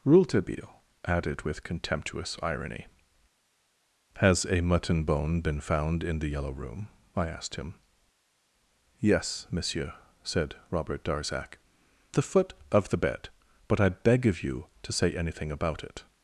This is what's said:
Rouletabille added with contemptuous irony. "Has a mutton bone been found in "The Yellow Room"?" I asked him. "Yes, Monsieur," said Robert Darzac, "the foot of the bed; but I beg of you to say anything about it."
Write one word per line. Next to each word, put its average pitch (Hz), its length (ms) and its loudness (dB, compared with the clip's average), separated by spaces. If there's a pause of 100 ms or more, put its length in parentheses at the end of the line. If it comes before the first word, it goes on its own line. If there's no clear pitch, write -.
Rouletabille - 760 4 (240)
added 82 380 -2
with 78 200 -6
contemptuous - 800 -6
irony. 69 460 -6 (1300)
"Has 95 280 4
a 90 160 0
mutton 85 420 2
bone 78 380 0
been 76 200 -2
found 80 420 0
in 85 140 -2
"The 76 120 -2
Yellow 71 220 -4
Room"?" 65 380 -10 (260)
I 87 120 0
asked - 260 -10
him. 69 220 -10 (1200)
"Yes, - 520 2
Monsieur," 82 420 -4 (300)
said 76 320 -2 (160)
Robert 78 320 -4
Darzac, - 560 -6 (540)
"the - 160 2
foot 185 240 2 (180)
of 104 200 4
the 90 80 0
bed; - 320 -4 (380)
but 107 120 2
I 98 80 6
beg 120 380 4
of 95 160 2
you 64 240 -6 (160)
to - 100 -10
say 87 240 0
anything 80 360 -4
about 78 320 -4
it." - 180 -16 (220)